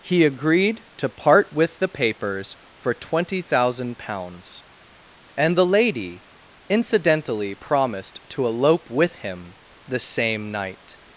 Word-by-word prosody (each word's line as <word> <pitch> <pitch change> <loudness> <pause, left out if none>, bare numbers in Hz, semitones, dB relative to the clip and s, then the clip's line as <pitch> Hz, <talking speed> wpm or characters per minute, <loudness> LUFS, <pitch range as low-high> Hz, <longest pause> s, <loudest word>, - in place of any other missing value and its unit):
He 175 -3 +4
agreed 160 - +2
to - - -2
part 200 +1 +4
with 165 +2 0
the 190 - +1
papers 100 - -3 0.2
for - - -2
twenty 175 +3 -3
thousand 125 -5 0
pounds, 90 -3 -10 0.7
and 160 +5 +2
the 185 - +6
lady 180 - +1 0.4
incidentally 160 - +1
promised 125 -3 -2
to 135 - -3
elope 135 +9 +2
with 165 +8 +1
him 90 0 -11 0.3
the 125 -1 -3
same 110 -2 +1
night. 100 -3 -8
135 Hz, 125 wpm, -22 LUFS, 105-175 Hz, 0.7 s, the